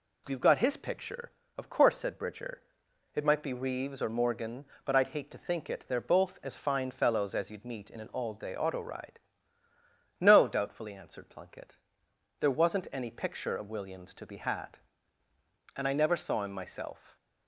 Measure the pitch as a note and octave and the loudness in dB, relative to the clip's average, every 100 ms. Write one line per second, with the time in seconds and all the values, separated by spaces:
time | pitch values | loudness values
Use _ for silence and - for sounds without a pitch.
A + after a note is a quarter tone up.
0 | _ _ - C3 E3+ C3+ C#4 - - - | _ _ -8 4 6 6 4 2 -6 -6
1 | - - - _ _ - - - B3+ - | -6 -10 -10 _ _ -12 -8 6 6 6
2 | A2+ G2 F#2 - - - _ _ _ _ | -6 -4 -6 -6 -10 -12 _ _ _ _
3 | _ - C#3+ D3+ C#3+ B2+ C3 B2+ C#3 C3 | _ -2 2 2 0 -4 -2 -2 -4 -4
4 | A#2 A#2 A#2+ A#2 A2+ B2 D3 - - C3+ | -2 0 0 0 -6 -8 -14 -10 2 2
5 | C3 D3+ G#2+ - - F3 - F#2+ - B2 | 2 -4 -10 -12 -4 -4 -4 -8 -2 -4
6 | - F3+ F#3+ - C#3+ - - C#3 C3 - | 4 4 4 -4 -10 -6 -2 -2 -2 2
7 | B2 A2+ G2+ G#2+ G2 G#2+ B2 A2+ G2+ A2+ | 2 2 0 -2 -4 -10 -10 -10 -10 -12
8 | A2 B2 A#2+ G#2+ G2 - D#3+ A#2+ F2 - | -8 -6 -6 -6 -8 -2 -2 -2 -6 -10
9 | - - _ _ _ _ _ _ _ _ | -12 -20 _ _ _ _ _ _ _ _
10 | _ _ F#3+ G#3 B2+ G#2+ G2+ - G#2+ G2 | _ _ 8 8 8 0 -2 -6 -10 -10
11 | E2+ - - - F2+ - - - _ _ | -14 -16 -14 -16 -16 -16 -18 -20 _ _
12 | _ _ _ _ D3+ C3 E3 F#3+ - C3+ | _ _ _ _ 0 4 2 2 -4 -6
13 | A#2+ - F#3 - A#2 G2 G#2 G#2+ G2 F#2 | -6 -4 -6 -4 -4 -4 -4 -6 -6 -10
14 | F2+ - G2 G2+ C3 G2+ - - _ _ | -14 -14 -12 -6 -4 -4 -8 -16 _ _
15 | _ _ _ _ _ _ - - C3+ C#3 | _ _ _ _ _ _ -14 -4 -2 2
16 | D#3 E3+ - A#2 G2+ G2 F#2 - F2 G1+ | 2 2 0 -2 -2 -6 -8 -8 -8 -10
17 | - _ _ _ | -20 _ _ _